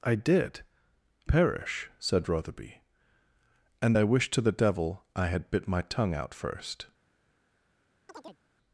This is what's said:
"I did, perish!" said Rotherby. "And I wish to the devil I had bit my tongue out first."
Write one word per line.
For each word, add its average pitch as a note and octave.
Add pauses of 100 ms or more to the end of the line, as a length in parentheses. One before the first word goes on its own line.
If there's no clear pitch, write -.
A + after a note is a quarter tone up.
"I A#2
did, D3+ (640)
perish!" -
said -
Rotherby. D#2 (1000)
"And A2+
I G#2+
wish A#2+
to B2
the A2
devil F#2 (100)
I F#2
had F2
bit -
my F2+
tongue G2
out C#2
first." - (1900)